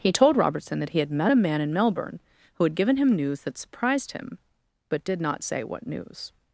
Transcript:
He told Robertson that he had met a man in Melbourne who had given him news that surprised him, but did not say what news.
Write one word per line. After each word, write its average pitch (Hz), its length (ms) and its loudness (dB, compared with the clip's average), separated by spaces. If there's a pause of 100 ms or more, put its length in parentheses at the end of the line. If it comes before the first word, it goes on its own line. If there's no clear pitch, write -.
He 196 100 4
told 277 240 6
Robertson 156 440 0
that 151 100 -2
he 165 100 0
had 147 120 -2
met 151 200 2
a 277 60 4
man 160 240 4
in 151 140 -2
Melbourne 202 480 -2 (320)
who 175 100 0
had 160 100 2
given 202 220 2
him 269 180 2
news 143 280 -2
that - 160 -8
surprised - 540 -4
him, - 280 -12 (480)
but 151 160 -4
did 185 160 -4
not 151 240 -4
say 131 180 -6
what - 240 -10
news. - 460 -12 (220)